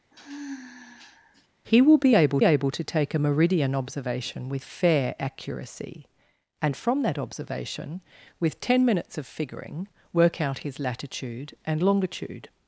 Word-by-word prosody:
He 230 +3 +8
will 305 +3 +9
be 265 -5 +6
able 145 -8 +5
able 140 -3 +4
to 165 - -5
take 150 -2 -2
a 155 - +1
meridian 145 -1 +2
observation 125 -1 -5
with 135 -1 -5
fair 155 -8 +1
accuracy, 135 0 -9 0.5
and 150 -2 0
from 250 - -1
that - - -1
observation, 170 +6 -7 0.4
with 165 -2 -1
ten 255 +1 +3
minutes 205 -10 0
of 140 - -9
figuring, 155 +6 -8 0.2
work 170 0 +3
out 135 -3 -2
his 145 -1 -9
latitude 130 0 -7
and 155 +1 -1
longitude. 195 -2 -1
150 Hz, 135 wpm, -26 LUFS, 135-180 Hz, 0.5 s, will